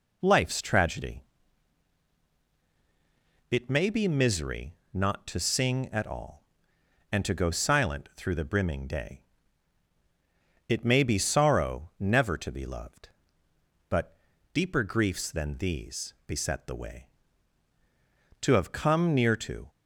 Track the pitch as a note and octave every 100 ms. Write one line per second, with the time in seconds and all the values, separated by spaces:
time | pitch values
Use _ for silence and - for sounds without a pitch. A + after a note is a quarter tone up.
0 | _ _ F#3 F#3 E2 - - G#2 F2 -
1 | C2 A#1 _ _ _ _ _ _ _ _
2 | _ _ _ _ _ _ _ _ _ _
3 | _ _ _ _ _ D#3 - C3+ G3 G#3+
4 | G3+ C#3+ B2 F2+ C2+ A#1+ C2 - _ F#2
5 | G2 - - F2 - - B2+ B2+ C3 G#2+
6 | - - - - _ _ _ _ _ _
7 | _ G#2 F#2+ F2+ E2+ E2+ - C#3+ G#2 C#2+
8 | - - - E2+ D2+ G2+ F2+ C#2 C2+ D#2
9 | G#1+ C2 _ _ _ _ _ _ _ _
10 | _ _ _ _ _ _ - A2+ A#2 C3
11 | B2+ G2 - D3 D3+ A2+ C2+ B1+ D#2+ _
12 | G2 A#2+ A#2 D2+ - C2 B1+ B1 A1 _
13 | - _ _ _ _ _ _ _ _ F2+
14 | - _ _ _ _ D3 F3+ D3 G#2 A2+
15 | G#2 F2+ - E2 D2+ C2+ F#2+ D2 G#1+ -
16 | - _ - D#2 - C2 - A#1+ A1+ A#1+
17 | - _ _ _ _ _ _ _ _ _
18 | _ _ _ _ - A2+ E2+ - D3+ D#3+
19 | E3+ C#3 A#2 A2 - A#1 C2+ _